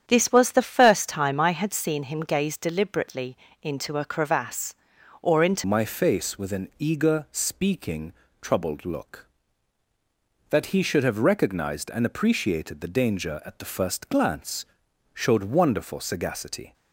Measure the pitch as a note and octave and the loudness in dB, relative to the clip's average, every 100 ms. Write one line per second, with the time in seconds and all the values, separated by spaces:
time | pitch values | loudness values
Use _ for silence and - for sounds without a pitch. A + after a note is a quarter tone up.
0 | - A#3+ - B3 B3 - - - A#3+ G3 | 4 2 6 6 6 2 0 6 8 8
1 | - D#3+ C#3 C#3 E3 D#3+ G3+ - - D3 | 0 -2 -2 2 0 0 -4 -4 -4 -4
2 | C3+ D#3 D#3 D3+ D3+ - - E3+ G3+ E3 | -4 -8 -2 -2 -2 -4 -4 -2 -2 -2
3 | - C3+ B2+ B2+ - _ D#3+ C#3 - D3 | -6 -8 -10 -12 -20 _ -8 -6 -4 -6
4 | D3 - D3 D3+ A#2 - - - _ _ | -4 -4 0 0 -2 -10 -10 -12 _ _
5 | - - F3 D#3 F3 G3 F#2+ G#2+ G#2+ - | -20 -4 2 4 4 2 0 0 0 0
6 | F3 F#2+ - - F#2+ G2 F#2+ _ D3 D#3 | 2 2 -2 -8 -6 -6 -6 _ -4 2
7 | D#3 D#3 D3 - - - F#3+ F#3 - D#2 | 2 0 -4 -6 -6 -2 -2 -2 -6 -8
8 | D#2+ - _ _ - A2 E2+ D2+ - - | -8 -14 _ _ -2 -2 0 -6 -6 -8
9 | - - _ _ _ _ _ _ _ _ | -10 -20 _ _ _ _ _ _ _ _
10 | _ _ _ _ _ D3 - F#3+ F3 D3+ | _ _ _ _ _ 0 2 0 2 2
11 | B2+ G#2 C#3+ G3+ C3+ F#2 D2+ D2 - A2+ | 2 2 2 4 0 0 -4 -6 -6 -2
12 | A2+ - G#3+ A3+ - D#2+ - D2+ F2 G#2+ | -2 2 0 2 0 -2 -4 -10 -4 0
13 | A#2+ G2 E2 D2+ - _ - - F#2 - | 0 -2 -4 -8 -12 _ -12 -4 -4 -4
14 | - C#4 G3+ D2 - - - _ _ _ | -2 0 0 -2 -10 -12 -12 _ _ _
15 | _ - - A2+ G2 D3 E3 F2+ - C#2 | _ -6 2 2 2 2 2 0 -4 -10
16 | - F#2 E2+ - - - - _ _ | -8 -6 -6 -6 -10 -12 -14 _ _